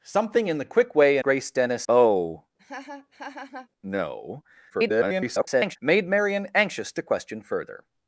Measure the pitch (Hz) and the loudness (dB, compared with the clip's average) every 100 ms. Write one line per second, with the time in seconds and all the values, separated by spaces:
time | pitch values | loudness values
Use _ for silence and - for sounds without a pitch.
0 | - 196 220 233 208 156 131 - 240 151 | -2 -4 0 -2 0 -4 0 0 2 6
1 | 143 139 135 135 - 131 123 120 - 120 | 6 6 2 0 0 0 0 0 4 6
2 | 117 98 82 80 _ _ _ 277 269 285 | 6 4 0 -8 _ _ _ -16 -14 -18
3 | 277 _ 277 277 269 262 247 _ - 98 | _ _ -16 -14 -16 -16 -18 _ -8 -6
4 | 80 57 55 131 _ _ _ - 220 220 | -6 -8 -14 -16 _ _ _ -2 0 0
5 | 214 190 - - - 131 190 - 131 190 | 0 -2 -4 -4 -2 0 -2 -4 0 0
6 | 180 202 208 202 202 190 202 - - - | 0 -2 -2 -4 -2 -2 -2 -4 -8 -10
7 | - 98 - 110 - 95 - 50 _ _ | -4 -4 -4 -14 -6 -8 -8 -18 _ _